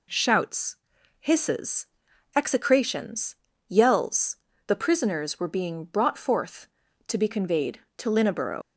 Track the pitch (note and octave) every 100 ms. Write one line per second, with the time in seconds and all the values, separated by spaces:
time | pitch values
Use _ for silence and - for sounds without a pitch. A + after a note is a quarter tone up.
0 | _ - - G#3 - - - - _ _
1 | _ _ - D#4 - - - - - _
2 | _ _ _ C#4+ C#4+ B3 - C4+ - -
3 | - - - - _ _ _ F#3 B3 G3
4 | - - - - _ _ - G3+ - E4+
5 | A3+ D#3+ D3 - F3 F#3+ F3 E3 E3 G3+
6 | A3 - - G#3+ - - - _ _ _
7 | - G3+ G#3+ G#3+ F3+ E3 C3 - _ -
8 | A#3 A3 A3 D#3+ A#2 E2 -